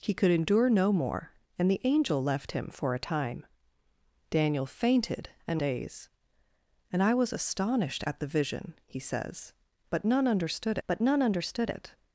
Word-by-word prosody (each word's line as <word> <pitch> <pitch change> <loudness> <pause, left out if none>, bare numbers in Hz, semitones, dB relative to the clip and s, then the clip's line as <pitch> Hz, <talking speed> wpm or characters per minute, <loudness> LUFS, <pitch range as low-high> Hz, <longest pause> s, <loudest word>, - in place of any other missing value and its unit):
He 205 - -1
could 190 -5 +4
endure 200 +9 +4
no 200 -3 +5
more, 170 -3 -1 0.3
and 180 +1 +4
the 195 - +2
angel 260 - +2
left 140 0 -2
him - - -4
for 130 -3 -2
a - - -4
time. 140 -2 -4 0.9
Daniel 150 -4 +2
"fainted, 235 - 0 0.2
and 165 -2 -1
days." 145 -5 -4 0.8
"And 180 +1 +1
I 220 +4 +5
was 250 -1 +2
astonished 200 - 0
at 145 - -5
the 150 - -3
vision," 155 +4 -2
he 130 - -9
says, 140 - -5 0.4
"but - - -2
none 255 +3 +4
understood 210 +2 0
but - - -1
none 275 +3 +4
understood 225 +2 0
it." - - -8
185 Hz, 165 wpm, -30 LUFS, 150-235 Hz, 0.9 s, no